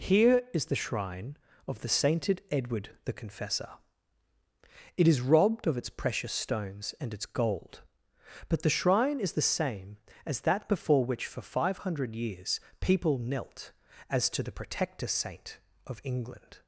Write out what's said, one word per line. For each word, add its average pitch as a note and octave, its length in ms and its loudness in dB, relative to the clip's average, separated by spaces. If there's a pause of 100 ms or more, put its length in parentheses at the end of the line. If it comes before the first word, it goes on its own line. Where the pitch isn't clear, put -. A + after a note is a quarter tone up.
Here A#3 400 6 (100)
is D#3+ 140 0
the - 180 -2
shrine G2+ 560 -6 (300)
of A#2+ 140 -6
the A#2+ 80 -6
sainted E3 520 2 (120)
Edward B2 380 -2 (120)
the - 80 -2
Confessor. - 580 -8 (1300)
It E3 120 6
is C#3+ 100 6
robbed D#3+ 480 4
of C#3 100 2
its A#2+ 120 -4
precious - 420 -4
stones G2+ 720 -4
and A#2+ 120 -4
its G2+ 120 -8
gold: - 580 -2 (640)
but - 160 0
the D#3 120 2
shrine B3 440 2
is F#3+ 140 -2
the - 160 0
same G#2 480 -4 (280)
as - 180 -6
that F#3+ 260 0
before D3 360 4
which B2 220 -2
for - 140 -10
five E3 380 -2
hundred C#3+ 360 -4
years G#2 460 -4 (180)
people E3+ 400 2
knelt A#2+ 540 -6 (360)
as C3 200 2
to - 120 -2
the G#2+ 180 -6
protector - 500 -6
saint - 500 -6 (260)
of - 200 -8
England. B2 520 -6 (100)